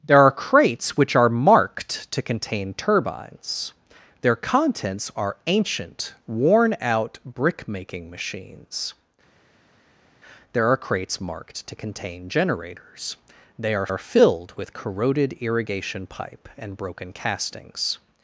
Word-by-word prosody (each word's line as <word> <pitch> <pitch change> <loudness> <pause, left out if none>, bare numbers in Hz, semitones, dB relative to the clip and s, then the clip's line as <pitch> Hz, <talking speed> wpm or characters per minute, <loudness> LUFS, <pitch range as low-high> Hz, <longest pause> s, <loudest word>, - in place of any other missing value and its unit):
"There 140 -2 +9
are 135 -1 +10
crates 265 - +3
which 140 -1 +4
are 120 -2 +8
marked 115 +2 +4
to - - -3
contain 110 -5 -4
turbines. - - -2 0.5
Their 125 -2 +4
contents 165 - 0
are 100 -1 -3
ancient, 200 +5 -1
worn 205 - +4
out 110 -2 -1
brick 140 +6 -2
making 90 -4 -9
machines. 90 - -7 1.6
There 120 -1 +2
are 130 - +5
crates 95 -6 -3
marked 85 -4 -10
to - - -12
contain 90 -4 -10
generators. - - -3 0.4
They 110 -1 -1
are 100 -1 -1
are 95 0 -3
filled 85 -1 +4
with - - -10
corroded 130 +7 -1
irrigation 105 -5 -3
pipe - - -13
and 100 -3 -12
broken 90 -2 -9
castings. - - -3
110 Hz, 120 wpm, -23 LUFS, 95-135 Hz, 1.6 s, are